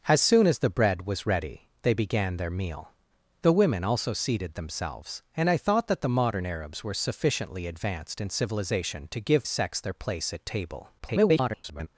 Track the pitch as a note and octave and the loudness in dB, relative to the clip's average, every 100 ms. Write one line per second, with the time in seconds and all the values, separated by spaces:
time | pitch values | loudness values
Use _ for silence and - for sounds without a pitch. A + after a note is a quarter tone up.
0 | - D#3 - A3+ F#3+ - B2+ G#2+ G#2+ F2+ | 4 4 6 6 6 4 0 4 4 4
1 | F#2 G2 - F#2 D2+ - _ _ B2 A2 | -2 -2 0 0 -2 -10 _ _ 0 2
2 | G#2 A2 F#2+ F2+ E2+ F2+ F#2 D#2 - _ | 2 0 0 -2 -4 -2 -4 -6 -14 _
3 | _ _ _ _ E3+ F3 G3 F#2+ F#2+ A#2+ | _ _ _ _ 4 6 4 2 0 0
4 | - G#2 - A2 F2+ E2+ D#2+ - E2+ - | -2 -4 -2 -2 -2 -6 -8 -6 -8 -8
5 | - - _ - F3 E3+ - G#3+ - F#3+ | -14 -16 _ -2 0 2 2 0 2 -2
6 | C3 B2 A#2+ G2+ F2+ E2 D#2 D#2 A2 G2 | 2 2 2 0 -4 -6 -8 -10 -8 -4
7 | - - D3+ - - F#2 F2 E2+ G#2+ E2+ | -6 0 -2 0 -6 -6 -8 -4 -6 -6
8 | - - G2+ - A2 G#2+ F#2+ G#2 E2+ D#2+ | -8 -8 -6 -4 -2 -2 -2 -2 -2 -8
9 | D2 A#2+ G#2 D3+ - - F#2+ - G2+ - | -10 -10 0 0 0 -4 -4 -4 -8 -6
10 | - F2 - - - A2 E2+ C2+ - _ | -6 -6 -6 -8 -6 -6 -6 -10 -14 _
11 | - F#3 G#3 D#3 B2+ - - D2+ D#2+ | -4 2 4 4 2 -4 -10 -10 -10